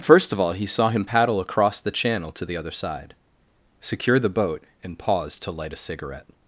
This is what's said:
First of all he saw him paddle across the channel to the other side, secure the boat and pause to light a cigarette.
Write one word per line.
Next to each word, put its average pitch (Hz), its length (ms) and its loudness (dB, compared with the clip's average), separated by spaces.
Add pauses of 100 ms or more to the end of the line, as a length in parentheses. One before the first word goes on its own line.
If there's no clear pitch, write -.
First 175 320 8
of 101 60 -2
all 87 140 0
he 101 120 -4
saw 113 240 0
him 110 160 0
paddle 117 380 2
across 104 400 0
the 101 100 -4
channel 98 400 -4
to - 140 -8
the 87 100 -6
other 82 160 -8
side, 78 440 -10 (640)
secure - 380 0
the 117 100 0
boat 92 360 -2 (160)
and 90 160 -12
pause 85 420 -2
to - 120 -8
light 80 220 -8
a - 40 -10
cigarette. 73 520 -10 (180)